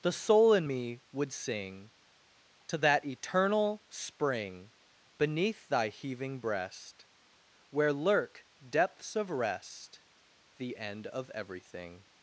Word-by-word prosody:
The 175 - +3
soul 220 +4 +7
in 185 -7 +4
me 125 -3 -5
would 140 0 -3
sing 100 +1 -6 0.8
To 165 - -2
that 145 -2 +5
eternal 200 +9 +1
Spring 105 -8 -4 0.5
Beneath 165 +9 0
thy 110 - +2
heaving 135 +4 -8
breast, 105 -5 -6 0.6
Where 150 +1 +3
lurk 170 +9 +1 0.2
depths 180 - 0
of 210 -3 -1
rest, - - -5 0.5
The 125 -1 -7
end 105 -1 -8
of 130 0 -8
everything. 90 -2 -11
135 Hz, 115 wpm, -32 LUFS, 105-175 Hz, 0.8 s, soul